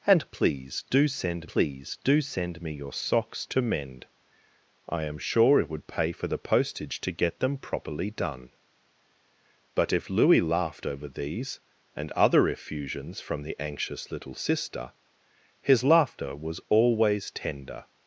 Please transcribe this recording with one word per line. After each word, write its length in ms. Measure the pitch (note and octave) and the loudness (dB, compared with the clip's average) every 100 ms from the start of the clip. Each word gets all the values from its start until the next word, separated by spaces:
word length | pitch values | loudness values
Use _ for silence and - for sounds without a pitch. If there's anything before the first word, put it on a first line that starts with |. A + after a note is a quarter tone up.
| - | 6
And 220 | F#3 - | 4 4
please 520 | - G2 C#2 C2 - - | 2 2 2 -6 -12 0
do 180 | C3+ D3 | 2 2
send 420 | - A2+ E2+ E2+ | 0 -2 -2 -2
please 500 | A#2 D#2+ C2+ C2 - | 0 0 -2 -12 -4
do 180 | - D3+ | 2 2
send 420 | C#3+ - F2 E2+ | 2 -4 -4 -4
me 120 | E2 | -6
your 200 | D2 C#2 | -6 -8
socks 520 | - - A#2 A2 - - | -8 0 0 0 -12 -2
to 140 | C3 | 0
mend, 460 | B2 E2 C2+ B1+ - _ _ _ _ _ _ _ - | 0 -2 -4 -12 -18 _ _ _ _ _ _ _ -6
I 160 | E2 | -2
am 120 | D#2 D2+ | -2 -4
sure 440 | - A2+ A#2+ C#3+ | -2 4 6 6
it 80 | D#2+ | 2
would 180 | D#2 - | -4 -6
pay 240 | - E2 | -2 -2
for 160 | E2+ E2 | -2 -4
the 100 | D#2 | -4
postage 640 | - A2+ C#3 - C#2+ - | 2 2 2 -6 -8 -6
to 100 | - | -6
get 280 | F2 E2+ _ | 0 -2 _
them 180 | C3 C#3 | -2 -2
properly 540 | - C#2+ - D2+ G2+ | -4 -6 -4 -4 -4
done." 400 | - F2+ B1+ B1+ _ _ _ _ _ _ _ _ _ _ _ _ | -2 -4 -4 -14 _ _ _ _ _ _ _ _ _ _ _ _
But 180 | - E2+ | -2 2
if 160 | F2 - | 0 0
Louis 320 | F#2+ D3+ D3 | 2 6 6
laughed 440 | E2 E2 E2+ - | 4 0 0 -4
over 220 | D#2 C#2 D2 | -6 -6 -8
these 520 | C#2+ C#2+ F#2 C3 - _ _ _ | -6 -4 -4 -6 -12 _ _ _
and 160 | - D2+ | -8 -6
other 360 | F#2 G#2+ D#3 F2+ | 2 4 6 2
effusions 720 | C#2+ - D2+ C#2+ C#2+ C#2+ F#2 | -2 -6 -6 -6 -6 -8 -12
from 220 | - D2+ | -6 -6
the 120 | D2 - | -4 -6
anxious 520 | D2+ D2 - D2 - | -6 -6 -8 -8 -8
little 240 | D2+ C2+ | -10 -8
sister, 580 | B1+ - D#3+ - - B1 _ _ _ _ _ _ _ | -6 -2 -2 -4 -10 -12 _ _ _ _ _ _ _
his 220 | - A#2+ | 2 4
laughter 520 | C3 E3 C#3+ - C2+ | 6 4 4 -4 -8
was 260 | C#2+ D#2+ E2 _ | -6 -6 -6 _
always 640 | G#2+ A#2+ A2 A2 G#2 - | 4 4 4 2 2 -4
tender. 540 | - E2 C#2+ C2 A1+ - _ | -6 -6 -6 -10 -12 -14 _